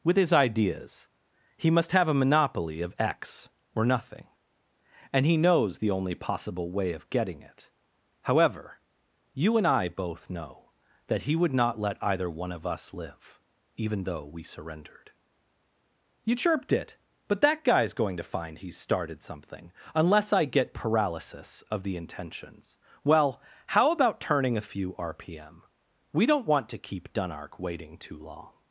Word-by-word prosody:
With 175 +3 +3
his 190 -4 +4
ideas, 110 -8 +2 0.5
he 165 - +2
must 165 0 +3
have 185 -2 +5
a 155 - +3
monopoly 135 - +2
of 85 0 -6
'X' - - -4 0.3
or 110 - +2
nothing; 125 -2 -2 0.8
and 135 +1 +4
he 165 0 +5
knows 160 - +4
the 105 -1 0
only 95 -2 -2
possible 85 0 -5
way 95 -2 -1
of 75 -5 -14
getting - - -2
it. - - -24 0.5
However, - - +2 0.5
you 210 +11 +3
and 220 - +3
I 90 - +3
both 85 -2 -7
know 80 -7 -11 0.3
that - - -2
he 150 - 0
would 170 -3 +2
not 120 -2 +2
let 105 -2 -3
either 95 -3 -1
one 90 +3 -7
of 85 -2 -10
us - - -6
live, - - -13 0.4
even 110 -3 -3
though 85 -5 -5
we 80 +3 -12
surrendered." 80 -1 -14 1.1
"You 235 +2 +1
chirped 300 +2 +1
it! - - -1 0.3
But 205 -1 0
that 305 +2 +4
guy's 245 - +4
going 95 -4 -2
to 85 - -5
find 80 -2 -7
he's 90 -2 -11
started - - -3
something, 85 - -15 0.2
unless 205 +7 +4
I 190 - +5
get 135 -1 +1
paralysis 110 -7 -3
of 105 -3 -4
the 95 -2 -4
intentions. 85 -2 -12 0.2
Well, 145 -3 +4 0.3
how 300 - +5
about 270 -10 +2
turning 135 -7 +1
a 105 -1 -5
few 95 -2 -6
R 85 -2 -6
P - - -14
M? - - -19 0.5
We 175 +9 +4
don't 295 -2 +3
want 145 -3 +2
to - - -8
keep 95 -2 -11
Dunark 75 -6 -6
waiting 85 -2 -8
too - - -13
long." 80 +1 -16
110 Hz, 165 wpm, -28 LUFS, -, 1.1 s, have